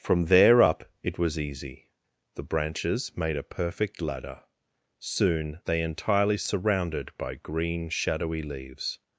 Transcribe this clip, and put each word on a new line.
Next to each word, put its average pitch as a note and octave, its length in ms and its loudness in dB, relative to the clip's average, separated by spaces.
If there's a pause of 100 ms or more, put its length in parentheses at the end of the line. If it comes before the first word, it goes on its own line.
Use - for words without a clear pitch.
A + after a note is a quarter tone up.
From F2 240 2
there G2+ 380 8
up F2 240 4 (180)
it F2 140 -4
was D#2+ 200 0
easy. C#2+ 520 -8 (460)
The F2+ 60 -6
branches D#2+ 760 -2
made D#2+ 180 -2
a C#2+ 80 -4
perfect - 560 -4
ladder. C2+ 440 -4 (560)
Soon D#2+ 680 0
they E2+ 140 0
entirely G2+ 560 0
surrounded F#2 800 -2
by C2+ 200 -6
green E2 520 -2
shadowy D#2+ 540 -2
leaves. C2+ 560 -8 (200)